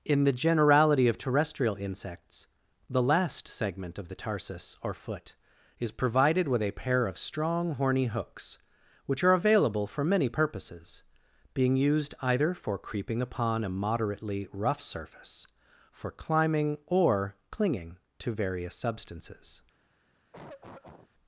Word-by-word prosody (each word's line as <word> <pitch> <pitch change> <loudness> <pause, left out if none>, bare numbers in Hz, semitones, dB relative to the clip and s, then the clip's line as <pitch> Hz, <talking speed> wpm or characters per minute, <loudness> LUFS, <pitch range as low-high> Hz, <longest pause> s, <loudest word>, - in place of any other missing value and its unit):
"In 145 -2 +3
the 140 -1 +5
generality 150 -1 +6
of 115 - +1
terrestrial 135 -4 +1
insects, 95 -2 -6 0.4
the 125 -1 +2
last 155 +6 +2
segment 95 -4 -5
of 95 - -9
the - - -10
tarsus - - -4
or - - -4
foot - - -10 0.4
is 120 -3 -2
provided 135 +9 +3
with 120 -5 +1
a 100 - 0
pair 125 +5 +1
of - - -5
strong 165 +1 -1
horny 130 -1 +2
hooks, 115 0 -4 0.5
which 135 +2 -2
are 185 0 +8
available 180 - +4
for 135 +8 -4
many 170 -3 +3
purposes, 120 - -3 0.5
being 130 0 +3
used 145 +2 +2
either 135 +7 +2
for 100 - -4
creeping 115 +3 -4
upon 115 -2 -1
a 100 - -3
moderately 100 0 -2
rough - - -1
surface, - - -5 0.5
for - - -10
climbing 155 -2 +1
or 110 - +3 0.2
clinging 95 - -2 0.2
to 120 - -4
various 95 -5 -3
substances. 110 -8 -5
125 Hz, 130 wpm, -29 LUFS, 105-150 Hz, 0.5 s, are